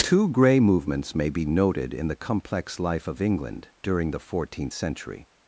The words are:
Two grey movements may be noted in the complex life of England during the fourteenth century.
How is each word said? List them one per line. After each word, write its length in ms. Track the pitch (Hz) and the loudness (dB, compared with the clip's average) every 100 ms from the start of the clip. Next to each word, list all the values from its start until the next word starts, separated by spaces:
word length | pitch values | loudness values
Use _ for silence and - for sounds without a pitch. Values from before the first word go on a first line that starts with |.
Two 260 | - 180 214 | 4 4 4
grey 320 | 127 131 135 | 4 6 8
movements 560 | 107 90 71 71 71 | 6 4 2 -4 -2
may 140 | 80 76 | -2 -2
be 160 | 78 | -2
noted 480 | 76 82 98 76 65 | 0 2 2 0 -4
in 160 | - 80 | -4 -6
the 80 | 73 | -6
complex 640 | - 107 - 98 - - | -4 -4 -2 -6 -6 -6
life 280 | 87 82 - | -4 -4 -6
of 140 | 69 | -4
England 480 | 101 92 62 52 - _ | -2 -2 -4 -12 -16 _
during 300 | - 90 82 | -4 -2 -2
the 80 | 71 | -4
fourteenth 540 | - 90 73 - 69 | -6 -6 -6 -6 -8
century. 580 | - 82 78 - 52 - _ | -6 -6 -6 -10 -14 -18 _